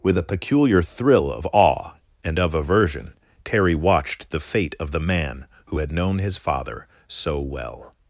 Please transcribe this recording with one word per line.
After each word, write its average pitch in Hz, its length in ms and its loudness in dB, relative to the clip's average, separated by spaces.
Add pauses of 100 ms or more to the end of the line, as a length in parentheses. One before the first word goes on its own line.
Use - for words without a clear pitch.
With 95 140 4
a 87 60 0
peculiar 113 580 2
thrill 110 500 2
of 55 220 -8
awe 85 420 4 (280)
and 82 160 -2
of 85 160 0
aversion 76 600 0 (280)
Terry 92 320 2
watched 80 560 0
the 78 100 -4
fate 90 400 -2
of 73 120 -6
the 80 80 -2
man 78 460 -4 (200)
who - 140 -6
had 73 140 -4
known 92 280 -2
his 95 180 -4
father 67 500 -6 (200)
so 73 320 -4
well. 65 560 -10 (140)